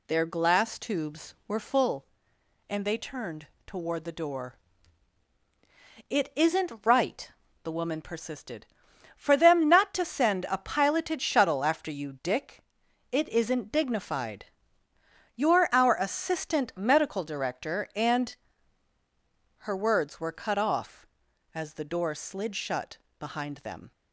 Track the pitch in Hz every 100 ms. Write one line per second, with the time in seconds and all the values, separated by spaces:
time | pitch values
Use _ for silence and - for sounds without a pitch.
0 | - 160 165 170 165 180 226 - - 190
1 | 156 156 - - - 214 - 269 254 139
2 | _ _ _ _ _ _ _ 202 202 220
3 | - 269 208 156 151 _ - 190 165 165
4 | 165 165 151 135 127 _ _ _ _ _
5 | _ _ _ _ _ _ _ _ - -
6 | _ 277 262 - 330 370 370 226 220 254
7 | 143 - - _ _ _ 165 160 165 160
8 | - 165 - 151 - 113 - _ _ _
9 | - _ - 285 339 349 302 349 415 -
10 | 349 - 233 190 - 190 - - 285 320
11 | 320 311 - 254 185 139 143 160 - 147
12 | 143 135 175 240 - - _ _ _ _
13 | _ 269 320 226 220 254 214 302 277 220
14 | - 143 117 104 - _ _ _ _ _
15 | _ _ _ - 302 349 359 247 254 -
16 | 190 - - 359 - 311 247 - 214 294
17 | 294 202 156 147 131 - 156 180 - 202
18 | 233 240 247 - _ _ _ _ _ _
19 | _ _ _ _ _ _ - 190 214 208
20 | 147 - 165 - - 202 214 139 110 -
21 | _ _ _ _ _ 165 151 - 147 175
22 | 170 151 - 190 214 196 - 156 - -
23 | _ _ 143 156 147 143 107 87 - _
24 | _